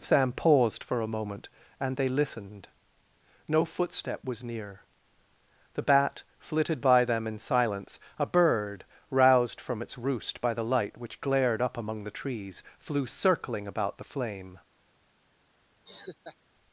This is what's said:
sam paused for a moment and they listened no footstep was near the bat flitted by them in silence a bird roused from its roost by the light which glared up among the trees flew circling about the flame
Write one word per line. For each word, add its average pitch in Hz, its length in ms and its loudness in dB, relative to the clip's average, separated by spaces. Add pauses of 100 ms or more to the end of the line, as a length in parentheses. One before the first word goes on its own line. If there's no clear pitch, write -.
sam 135 280 4
paused 131 520 4
for 123 160 -2
a 113 80 0
moment 110 420 -6 (300)
and 131 160 -2
they 131 140 0
listened 104 600 -4 (800)
no 156 180 4
footstep - 600 -4
was 120 180 -4
near 107 380 -8 (960)
the 147 80 -4
bat 139 400 4 (140)
flitted 151 440 -2
by 127 240 6
them 113 220 0
in 110 100 -6
silence 113 640 -2 (180)
a 147 80 0
bird 110 580 2 (280)
roused 131 500 6
from 117 180 -4
its - 200 -8
roost 120 420 -4
by 117 140 0
the 113 100 -2
light 113 320 0
which 117 240 -12
glared 131 420 2
up 123 160 -2
among 110 280 -6
the 104 100 -8
trees 104 480 -8 (160)
flew 143 260 -2
circling 120 600 0
about 101 300 -2
the 104 100 -12
flame 95 520 -6 (2250)